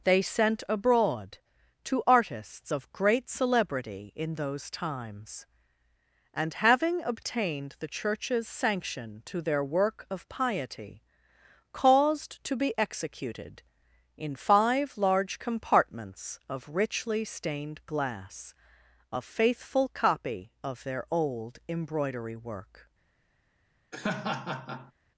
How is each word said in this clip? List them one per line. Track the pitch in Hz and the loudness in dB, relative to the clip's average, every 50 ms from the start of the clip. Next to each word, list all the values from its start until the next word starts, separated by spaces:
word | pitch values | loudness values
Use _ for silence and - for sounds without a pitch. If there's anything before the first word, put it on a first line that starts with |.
| _ | _
'They | 190 185 190 | 6 4 4
sent | 190 - - - 214 220 220 - - | 4 0 2 2 2 2 2 -2 -2
abroad, | - 214 202 202 254 247 233 220 170 131 110 98 95 - - _ _ _ _ _ _ _ _ _ | -4 -4 2 4 4 6 6 6 4 2 -2 -6 -12 -16 -20 _ _ _ _ _ _ _ _ _
to | - 262 254 - | -2 -2 2 6
artists | - 254 240 214 - 139 107 107 - - - _ - | 6 6 6 6 2 -8 -10 -10 -12 -18 -18 _ -4
of | 156 139 - _ | -4 -4 -4 _
great | - - 190 202 220 262 - - | -6 2 4 4 4 4 0 -6
celebrity | - - 262 247 247 240 208 - 143 131 120 113 101 95 104 101 _ | -2 -2 0 4 4 4 2 2 -2 -4 -4 -6 -8 -8 -10 -12 _
in | - 160 160 160 | -6 -4 -4 -2
those | 147 147 139 139 143 - - | -4 -4 -4 -4 -6 -8 -10
times, | - - 180 160 143 127 117 110 101 104 110 - - - - _ _ _ _ _ _ _ _ _ _ _ _ _ _ _ _ _ | -8 -6 -6 -4 -4 -6 -8 -8 -10 -12 -14 -14 -16 -16 -16 _ _ _ _ _ _ _ _ _ _ _ _ _ _ _ _ _
and | _ 147 160 160 - | _ -4 -4 -4 -2
having | - 208 226 247 254 320 339 349 349 | 2 6 6 6 6 4 0 0 0
obtained | - - 233 - _ - - 240 214 175 151 143 139 139 - _ | -2 -4 -6 -6 _ -6 -4 -2 -2 -2 -2 -4 -8 -10 -10 _
the | - | -10
church's | 156 - - - 208 214 - - - 254 233 226 | -8 -8 -4 -2 -2 -2 -2 -2 -2 -2 -2 -2
sanction | - - - - 220 208 185 - - - 135 117 110 104 110 - | -4 -8 -2 0 0 0 0 -4 -6 -8 -8 -8 -10 -12 -14 -12
to | - - 175 | -6 -6 -2
their | 156 160 151 143 | 0 0 0 0
work | 143 139 151 180 202 220 - - - _ | 0 0 2 2 2 2 0 -6 -10 _
of | 196 180 - _ | -10 -10 -8 _
piety, | - - 262 247 214 165 131 - - - 107 101 101 104 _ _ _ _ _ _ _ _ _ - - _ _ _ | -4 -2 0 0 0 -2 -4 -6 -8 -12 -12 -14 -14 -18 _ _ _ _ _ _ _ _ _ -20 -20 _ _ _
caused | - - - 262 262 269 285 302 311 285 - - - - _ | -6 4 6 8 8 8 6 4 2 0 -6 -14 -18 -12 _
to | - 277 | -4 -2
be | 226 277 277 - | 0 0 0 0
executed, | - 214 - - - - 151 - - - 120 110 - 85 82 101 - _ _ _ _ _ _ _ _ _ _ _ | 0 -2 -2 -2 -8 -8 -8 -6 -6 -8 -6 -6 -8 -12 -12 -14 -18 _ _ _ _ _ _ _ _ _ _ _
in | - 156 151 139 | -8 -8 -8 -8
five | - - - 202 202 220 233 254 269 285 269 - | -4 4 6 6 6 6 4 2 2 0 -2 -2
large | 214 202 190 190 190 196 190 - - | 0 2 4 4 2 2 -2 -8 -8
compartments | - 240 233 220 - - - 185 - _ - 117 110 95 95 - - - - - _ - | -4 -4 -4 -4 2 6 6 6 6 _ -4 -10 -10 -10 -12 -12 -12 -12 -14 -14 _ -8
of | 135 131 - 151 | -8 -8 -8 -4
richly | 147 180 214 220 - - - 233 214 220 220 | 0 0 0 0 -2 -6 -4 -2 -4 -4 -4
stained | - - - - 165 147 147 147 151 151 - _ | -6 -10 -6 -6 -4 -4 -4 -6 -8 -10 -12 _
glass, | - 156 151 139 127 117 98 95 101 - - - - - _ _ _ _ _ _ _ _ _ _ _ | -4 -2 -2 0 -2 -4 -6 -10 -14 -16 -18 -18 -18 -20 _ _ _ _ _ _ _ _ _ _ _
a | - 127 | -6 -6
faithful | - - - - 226 233 247 - - - - 269 269 254 | -6 -6 0 4 4 4 4 2 -8 0 2 2 2 2
copy | _ - - 202 160 - - 143 113 92 92 - _ _ - | _ 2 2 2 2 2 -2 -6 -6 -6 -8 -14 _ _ -6
of | 139 127 - - | -6 -6 -6 -6
their | 139 131 131 - _ | -6 -4 -4 -4 _
old | - 170 160 143 127 113 110 120 123 - _ - | 0 0 0 0 -2 -4 -8 -8 -12 -14 _ -6
embroidery | 165 170 165 143 156 156 143 135 123 123 113 113 113 | -6 -4 -4 -2 -2 -2 -2 -2 -2 -6 -6 -8 -10
work. | 113 117 120 107 95 92 _ - - - _ _ _ _ _ _ _ _ _ _ _ _ _ _ _ _ _ _ _ _ _ - - - 202 175 - - 208 175 - - - 139 131 - - 131 - - - _ _ _ _ _ | -10 -8 -8 -8 -8 -10 _ -20 -20 -20 _ _ _ _ _ _ _ _ _ _ _ _ _ _ _ _ _ _ _ _ _ -16 -6 -6 -4 -4 -4 -4 -4 -6 -6 -6 -8 -8 -8 -8 -12 -12 -12 -14 -20 _ _ _ _ _